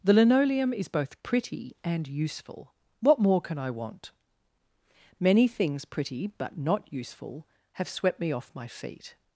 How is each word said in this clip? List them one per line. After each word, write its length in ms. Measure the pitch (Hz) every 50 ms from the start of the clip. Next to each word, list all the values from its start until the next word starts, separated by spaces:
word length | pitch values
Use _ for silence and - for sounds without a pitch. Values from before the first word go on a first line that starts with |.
| -
The 100 | 190 202
linoleum 600 | 214 226 233 254 269 285 269 269 262 262 254 247
is 140 | 214 196
both 340 | - - 156 139 - - _
pretty 540 | - - - 247 - - - - 113 - - _ -
and 240 | 170 170 165 156
useful; 680 | 135 139 147 156 151 - - - - - - - _ _ _ _ _ _ _
what 180 | 220 277 302 -
more 200 | 208 196 190 180
can 200 | - - 160 147
I 100 | 131 131
want? 420 | 120 113 113 110 - - - - _ _ _ _ _ _ _ _ _ _ _ _ _ _ _ _ _ _ _ _ _ _
Many 280 | 175 185 196 220 247
things 380 | 233 - - 202 151 143 143 -
pretty, 400 | _ - - 139 - 135 123 180
but 320 | 208 _ _ 135 - -
not 340 | 175 135 151 190 208 - -
useful, 540 | 151 131 120 - - - 123 113 117 156 - _ _ _ _ _ _
have 140 | - 220
swept 320 | - - - - 185 - -
me 120 | 170 165
off 240 | 143 123 - _ _
my 120 | 131 117
feet. 480 | 117 - - - - - - - - - _ _ _ _